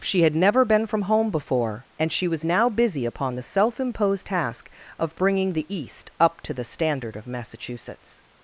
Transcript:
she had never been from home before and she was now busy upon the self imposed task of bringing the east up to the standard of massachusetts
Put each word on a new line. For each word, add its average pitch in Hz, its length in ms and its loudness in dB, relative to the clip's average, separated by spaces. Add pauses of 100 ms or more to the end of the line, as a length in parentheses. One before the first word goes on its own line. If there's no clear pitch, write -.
she 175 200 2
had 160 100 4
never 202 320 4
been 220 220 2
from 214 160 -2
home 220 260 2
before 123 580 -2 (120)
and 160 120 0
she - 160 0
was 160 160 0
now 185 260 2
busy 196 360 0
upon 123 300 -2
the 123 80 -4
self 214 360 2
imposed 214 480 0
task 160 460 -2 (260)
of 160 180 -4
bringing 190 360 2
the 160 220 -4
east - 360 -6 (120)
up - 200 4
to 156 120 -8
the 127 100 -4
standard 135 540 -2
of 107 100 -10
massachusetts - 960 -8 (200)